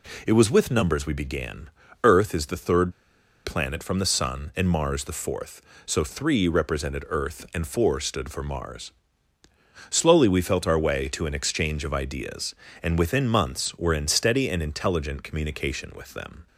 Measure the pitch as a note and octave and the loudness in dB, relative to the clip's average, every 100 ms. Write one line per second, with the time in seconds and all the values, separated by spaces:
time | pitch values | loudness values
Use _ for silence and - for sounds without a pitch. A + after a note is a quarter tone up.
0 | - - - A2+ A2 F#3+ - A#2+ F2+ D2+ | -16 -8 2 6 6 6 4 0 2 0
1 | D#2 D2 C#2 C#2 A#1+ G1+ - _ - - | -2 -6 -6 -6 -8 -12 -18 _ -20 2
2 | A#2 F#2 G#2 E2+ D2 F2+ - F2 F2+ - | 6 6 4 -2 -4 -6 2 2 2 -2
3 | _ _ _ _ - F2 C2+ C#2+ - F#2+ | _ _ _ _ -6 -4 -4 -6 -4 -2
4 | F#2 - C2 C2 D2+ - F#2 E2 C#2+ C#2 | 0 0 -2 -4 -8 -2 2 2 0 -2
5 | - - - G#1+ - - _ - - - | -6 -8 -6 -6 -8 -16 _ -20 -4 -2
6 | D2+ - D3+ B2+ F2 E2 D2+ D#2 D2 C#2+ | -2 -4 0 2 4 2 0 -2 -2 -6
7 | - D#2 C#2 - - - D#2 - G#2 C2+ | -4 -4 -4 -8 -10 -8 -4 2 2 2
8 | - C2+ C2+ - C#2+ C2 - A#1 - _ | -4 -6 -8 -8 -8 -8 -10 -14 -16 _
9 | _ _ _ _ _ _ _ - - - | _ _ _ _ _ _ _ -20 -4 2
10 | D#3+ E3+ A2+ F#2 E2+ F2+ E2+ D#2+ D#2 C#2 | 6 8 8 6 2 0 2 2 2 0
11 | C2+ - D#2+ C#2+ - - D#2 D2+ D2 C#2+ | -4 -4 -4 -4 -4 -2 -2 -2 -4 -4
12 | C2+ C2+ G1+ G1+ - - - - E2 E2 | -4 -8 -8 -8 -10 -10 -20 -8 -2 2
13 | E2+ C3 B2+ A2+ C#2 C2+ - - E2+ D#2 | 2 2 2 2 2 -4 -8 -2 0 0
14 | D2 - A#2 B2+ B2 F2 D2+ - G2+ E2+ | 0 2 2 2 0 -2 -4 -2 0 0
15 | D2 C#2 - D#2 D2+ C#2+ C#2+ C#2 - - | -4 -8 -6 -4 -4 -4 -6 -6 -12 -16
16 | - - - A1 - | -14 -12 -14 -16 -20